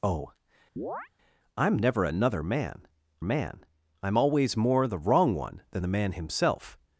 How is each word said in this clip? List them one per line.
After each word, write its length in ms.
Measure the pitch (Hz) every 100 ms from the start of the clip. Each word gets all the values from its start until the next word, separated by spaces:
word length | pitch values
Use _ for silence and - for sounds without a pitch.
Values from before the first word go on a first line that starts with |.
"Oh, 300 | 101 82 69 _ _ _ _ - 254 359 - _ _ _ _
I'm 220 | - 165 165
never 260 | 117 110
another 400 | 85 85 123 95
man 420 | 78 131 92 - - _ _ _
man 420 | 87 143 95 - - _ _ _
I'm 140 | 98 110
always 400 | 143 147 131 113
more 320 | 120 131 131
the 120 | 92
wrong 360 | 73 143 170 82
one 260 | 62 - _
than 120 | 95
the 60 | 90
man 240 | 101 101
himself. 680 | 87 80 - 160 - - - _